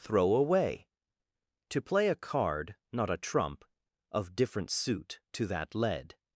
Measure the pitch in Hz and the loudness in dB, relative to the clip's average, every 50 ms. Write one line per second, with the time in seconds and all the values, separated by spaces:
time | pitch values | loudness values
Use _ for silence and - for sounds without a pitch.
0 | - - 110 98 90 92 107 127 143 147 185 190 160 95 60 - - _ _ _ | -4 4 4 4 6 6 4 4 4 4 4 2 2 0 -2 -6 -12 _ _ _
1 | _ _ _ _ _ _ _ _ _ _ _ _ _ _ - 143 120 - 180 196 | _ _ _ _ _ _ _ _ _ _ _ _ _ _ -4 -4 -2 2 2 2
2 | 214 202 160 _ - - - 139 110 85 76 76 76 - - _ _ _ - 120 | 4 2 0 _ -4 -2 0 0 2 2 0 -2 -4 -8 -12 _ _ _ -4 -2
3 | 107 92 90 - - - - 147 95 71 71 - - _ _ _ _ _ _ _ | 0 0 -2 -4 -4 -2 -2 0 -2 -2 -6 -12 -18 _ _ _ _ _ _ _
4 | _ _ - - 95 87 92 110 127 - - 104 90 - - - - 131 110 90 | _ _ -4 -4 -4 -4 0 0 0 0 0 -6 -4 -2 -2 -2 0 0 -2 -2
5 | 80 - - - _ _ - - 117 90 92 82 80 _ - 107 113 110 90 69 | -4 -10 -14 -16 _ _ -6 -6 -4 -2 -2 -4 -4 _ -2 -2 0 0 -2 -4
6 | 67 80 - _ _ _ _ | -6 -12 -20 _ _ _ _